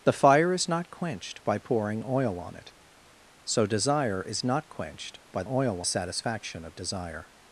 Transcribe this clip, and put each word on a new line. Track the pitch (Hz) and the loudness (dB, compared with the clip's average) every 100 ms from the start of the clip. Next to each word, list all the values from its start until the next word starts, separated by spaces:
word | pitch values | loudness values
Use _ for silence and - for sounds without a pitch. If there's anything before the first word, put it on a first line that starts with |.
The | - | 2
fire | - 143 143 175 | 6 8 8 6
is | 180 - | 2 0
not | 170 175 | -2 -4
quenched | - 185 98 - - | -6 -6 -6 -10 -6
by | - 104 | -2 -2
pouring | - 117 104 107 | 2 0 2 -2
oil | 110 131 127 87 | -2 0 0 -2
on | 87 | -8
it; | 87 - - - - - - - - | -12 -18 -20 -20 -20 -20 -20 -20 -14
so | - - 104 | -2 0 2
desire | 107 117 147 127 95 | 2 2 2 0 -2
is | 92 110 | -4 -2
not | 123 139 - | 0 -2 -4
quenched | - 80 - - - - | -10 -10 -10 -14 -16 -8
by | 98 | -6
oil | 92 131 131 90 | -2 0 2 0
satisfaction | 90 104 90 - 123 110 - - | -2 -2 -2 -4 -4 -4 -8 -10
of | 82 | -12
desire. | - 92 98 87 80 - - - | -10 -6 -6 -6 -10 -14 -20 -20